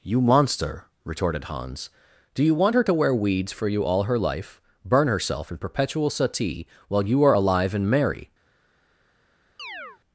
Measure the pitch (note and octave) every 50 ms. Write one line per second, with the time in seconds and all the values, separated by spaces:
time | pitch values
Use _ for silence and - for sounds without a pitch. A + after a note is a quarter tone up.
0 | _ F2+ G#2+ B2+ B2+ A#2+ B2 C#3+ D3 B2 - - D#2 D2 - D#2+ - _ _ _
1 | _ E2 D#2+ - F#2 E2+ D#2 D2 B1+ - D#2 C2 B1 C2 C2 - - - _ _
2 | _ _ _ _ _ _ _ - C#3+ D#3+ D#3+ D3+ F#3 G#3 A#3 B3 A#3 - F3 D#3
3 | D3 C#3 C3 A2+ G2+ G2+ F#2+ F#2+ F#2+ G2 - - A2 G2+ G#2 G#2 D#2 C#2+ F#2 F#2+
4 | G2+ G#2+ B2 A#2 F#2+ D2+ C2+ D#2 - - - _ _ _ _ _ - F#2 B2 C3+
5 | D3+ C3+ G#2+ F2+ - - D#2 C2+ - - F2 D#2+ - F#2 - - C3+ - - D#3+
6 | D3+ D3 - - C#3 A#2+ - - A#2 F2 - - E2+ _ - - _ _ G2 G2+
7 | G2 G2+ B2 C#3 D3 C#3+ A#2 G2+ G2 G2 F#2 F#2 F#2+ F#2+ G2+ G2+ G2 G2 B2 D3
8 | C#3 F#2+ C#2 - - _ _ _ _ _ _ _ _ _ _ _ _ _ _ _
9 | _ _ _ _ _ _ _ _ _ _ _ - - - G5 F5 D5 B4 A4+ A4
10 | _ _